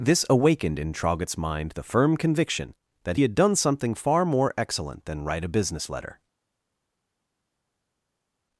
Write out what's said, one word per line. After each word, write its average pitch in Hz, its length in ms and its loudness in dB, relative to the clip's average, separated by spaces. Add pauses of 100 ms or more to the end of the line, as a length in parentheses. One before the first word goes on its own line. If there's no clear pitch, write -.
This 156 280 2
awakened 127 480 4
in 78 140 -4
Traugott's 85 440 -2
mind 78 380 -4
the 73 80 -8
firm 147 340 2
conviction 156 560 -2 (300)
that 87 180 -2
had 123 140 2
done 196 200 4
something 139 400 0
far 156 300 0
more 135 320 2
excellent 76 480 -6
than 76 220 -6
write 80 180 -2
a 87 60 -4
business 82 400 -2
letter. - 320 -10 (2250)